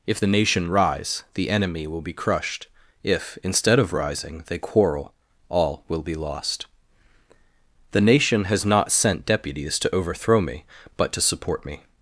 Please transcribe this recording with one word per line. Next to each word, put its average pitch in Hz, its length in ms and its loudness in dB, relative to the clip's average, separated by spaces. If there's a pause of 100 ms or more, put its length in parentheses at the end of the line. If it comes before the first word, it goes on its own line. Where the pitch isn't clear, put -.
If 110 120 -2
the 104 100 0
nation 98 420 2
rise, 82 540 0 (100)
the 95 160 -2
enemy 90 380 -2
will 80 140 -6
be 82 120 -8
crushed; - 540 -4 (360)
if, - 400 -2
instead 107 360 4
of 82 140 0
rising, 73 540 -6
they 87 100 -6
quarrel, 78 560 2 (360)
all 78 380 0
will 80 140 -4
be 80 140 -6
lost. 76 500 -6 (1300)
The 104 100 4
nation 113 440 4
has 101 200 0
not 104 260 4
sent - 340 0
deputies 73 540 -2
to - 140 0
overthrow 92 480 2
me, 71 220 -6 (320)
but - 180 0
to - 80 -4
support - 460 -4
me. 73 160 -12 (200)